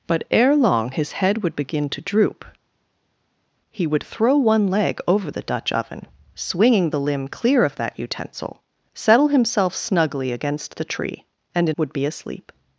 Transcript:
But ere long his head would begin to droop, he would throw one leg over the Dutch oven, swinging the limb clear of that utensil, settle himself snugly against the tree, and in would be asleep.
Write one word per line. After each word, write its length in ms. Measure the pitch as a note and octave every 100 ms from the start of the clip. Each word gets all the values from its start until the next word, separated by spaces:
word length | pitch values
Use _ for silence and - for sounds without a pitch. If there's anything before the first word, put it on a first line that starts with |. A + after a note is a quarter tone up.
| -
But 160 | E3 -
ere 240 | G#3 B3+
long 360 | D4+ A3 A#2 A2+
his 220 | D#3+ D3
head 300 | - F#3+ G#3
would 120 | F3+
begin 340 | D3+ C#3 D3 D3
to 120 | -
droop, 440 | - G3+ F#3+ - - _ _ _ _ _ _ _ _ _ _ _ _
he 160 | - D#3+
would 160 | D3+
throw 340 | - - A3+ C#4+
one 320 | A3+ A3 G3+
leg 320 | G3 F3+ - -
over 240 | G3+ F3+
the 120 | -
Dutch 300 | - B2 -
oven, 340 | - - - - _ _
swinging 560 | - - E3+ A#3 A3 E3+
the 100 | C#3+
limb 280 | C#3+ C#3 C3+
clear 360 | - A#3+ C#4
of 120 | D3+ -
that 220 | A#2 -
utensil, 640 | A#2+ - - - - - _ _ _
settle 340 | - - A#3 D4
himself 460 | C#4+ A#3 - F#3
snugly 580 | - - F3+ D#3 C#3 C3
against 440 | A#2+ C#3+ D3 - -
the 80 |
tree, 400 | D#3+ - - - _ _ _
and 140 | F3 E3+
in 80 | D#3
would 160 | D3
be 120 | C#3
asleep. 480 | C#3 - - - - _ _